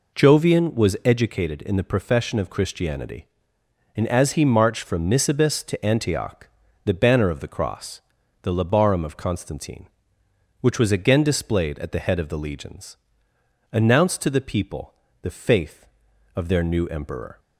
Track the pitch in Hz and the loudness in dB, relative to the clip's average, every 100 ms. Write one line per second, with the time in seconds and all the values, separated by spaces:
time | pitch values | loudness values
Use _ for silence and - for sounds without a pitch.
0 | _ - 139 151 170 170 170 123 104 101 | _ 4 6 6 6 4 2 2 2 2
1 | 123 120 113 - 82 73 - 95 90 101 | 0 2 0 -2 -6 -6 -4 -4 -2 -6
2 | - 120 - 117 92 - 95 - 85 69 | 0 -2 0 -4 -4 -4 -4 -4 -6 -6
3 | 60 57 - _ _ _ _ _ _ - | -10 -14 -18 _ _ _ _ _ _ -6
4 | 113 120 139 - 143 113 113 113 - 87 | 0 2 2 2 2 4 2 0 -6 -4
5 | 85 131 - 143 151 - - - 104 113 | 0 0 0 0 -2 -2 -8 -6 -2 -2
6 | - 73 50 - - _ _ _ - 95 | -2 -6 -8 -14 -20 _ _ _ -4 2
7 | 120 127 98 73 87 - 67 - - - | 4 4 2 -2 -10 -6 -6 -6 -16 -18
8 | _ _ _ _ 98 90 85 107 107 90 | _ _ _ _ -4 -2 0 2 4 2
9 | 78 - 95 87 - 73 - - - _ | -2 -6 -6 -6 -8 -12 -12 -16 -20 _
10 | _ _ _ _ _ _ 127 - 107 101 | _ _ _ _ _ _ -2 2 0 2
11 | 95 139 151 139 - 104 78 71 82 87 | 4 4 2 -2 -2 -2 -2 -6 -6 -4
12 | - 90 76 80 76 71 - 92 - - | -2 -2 -2 -6 -8 -10 -14 -18 -20 -20
13 | _ _ _ _ _ _ _ 113 110 127 | _ _ _ _ _ _ _ 0 4 4
14 | 180 - 143 135 - 107 92 73 - _ | 2 0 -2 -2 -2 -4 -4 -10 -14 _
15 | _ _ 90 - - 110 76 - _ _ | _ _ -12 -6 0 2 0 -14 _ _
16 | _ _ _ - 87 90 85 85 85 76 | _ _ _ -8 0 0 2 -2 -2 -6
17 | 71 65 53 - _ | -8 -12 -12 -18 _